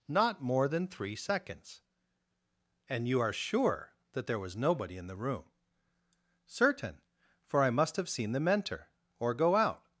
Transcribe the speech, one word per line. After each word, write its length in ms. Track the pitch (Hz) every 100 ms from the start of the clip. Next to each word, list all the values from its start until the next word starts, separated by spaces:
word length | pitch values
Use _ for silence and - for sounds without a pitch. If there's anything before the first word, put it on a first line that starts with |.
| -
"Not 340 | 160 233 202
more 260 | 127 131 139
than 200 | 160 180
three 280 | - 101
seconds." 680 | 107 - 98 - - - - _ _ _ _ _ _ _ _ _ _ _
"And 180 | 123 120
you 120 | 127
are 140 | 110
sure 600 | - - 226 247 82 - _ _
that 160 | 135 -
there 120 | 113
was 160 | 92
nobody 420 | 98 139 165 92 92
in 100 | 90
the 80 |
room?" 360 | 95 123 107 - _ _ _ _ _ _ _ _ _
"Certain; 560 | _ - 262 269 101 73 _ _ _ _
for 180 | _ 143
I 80 | 131
must 260 | 120 156
have 140 | - 170
seen 220 | - 107
them 160 | 131 165
enter, 420 | 202 - 82 - _ _ _
or 140 | 120
go 220 | 120 165
out." 300 | 202 214 - _ _